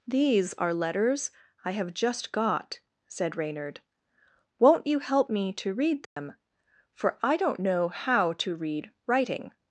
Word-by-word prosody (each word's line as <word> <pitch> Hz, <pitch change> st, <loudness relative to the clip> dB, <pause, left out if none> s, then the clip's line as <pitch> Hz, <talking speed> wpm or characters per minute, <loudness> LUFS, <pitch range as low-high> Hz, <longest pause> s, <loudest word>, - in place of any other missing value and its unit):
"These 240 Hz, -8 st, +2 dB
are 170 Hz, -, 0 dB
letters 200 Hz, +12 st, 0 dB, 0.3 s
I 180 Hz, -, -3 dB
have 190 Hz, -3 st, -4 dB
just 240 Hz, +6 st, -2 dB
got," 225 Hz, -, -1 dB, 0.3 s
said 170 Hz, -3 st, -4 dB
Reynard. 150 Hz, -2 st, -6 dB, 0.8 s
"Won't 285 Hz, +6 st, +7 dB
you 295 Hz, 0 st, +3 dB
help 275 Hz, -1 st, +2 dB
me 200 Hz, -3 st, -1 dB
to 195 Hz, -1 st, -4 dB
read 290 Hz, +2 st, +1 dB
them, 145 Hz, -, -12 dB, 0.6 s
for -, -, -2 dB
I 295 Hz, +3 st, +3 dB
don't 370 Hz, -, 0 dB
know 180 Hz, -2 st, +1 dB
how 180 Hz, -1 st, +2 dB
to 170 Hz, +1 st, -2 dB
read 155 Hz, +1 st, -5 dB, 0.2 s
writing?" 255 Hz, +1 st, 0 dB
200 Hz, 150 wpm, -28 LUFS, 170-265 Hz, 0.8 s, Won't